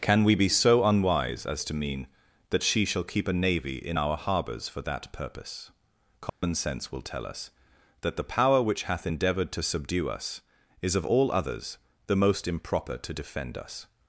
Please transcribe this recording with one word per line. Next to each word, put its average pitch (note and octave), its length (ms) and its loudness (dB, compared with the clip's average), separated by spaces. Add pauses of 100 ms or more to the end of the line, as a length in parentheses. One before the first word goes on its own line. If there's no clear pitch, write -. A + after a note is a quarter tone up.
Can G#2 220 6
we G#2+ 100 8
be G2 160 4
so A#2+ 340 6
unwise F2+ 600 2
as D2 200 -4
to D#2+ 100 -6
mean, C#2 320 -4 (420)
that F#2 140 0
she G#2+ 220 2
shall F2 180 -2
keep - 240 -2
a F#2+ 60 0
navy F2 440 0
in D#2+ 220 -4
our D2+ 200 0
harbours D#2 520 -4
for - 140 -8
that C#2+ 280 -6
purpose? - 640 -12 (480)
Common - 340 -4
sense - 380 -6
will C2 100 -10
tell A#1 240 -8
us, - 240 -12 (520)
that F2 120 -2
the E2 100 -4
power C3 380 4
which G#2+ 220 0
hath F2+ 240 -4
endeavoured F2+ 460 0
to E2+ 100 -4
subdue D#2+ 460 -2
us, - 340 -8 (400)
is F2+ 120 0
of E2+ 120 0
all B2+ 260 4
others, C2 480 -4 (280)
the G2+ 100 2
most G2 320 4
improper E2 500 -2
to - 160 -8
defend C#2+ 420 -8
us. - 300 -12 (220)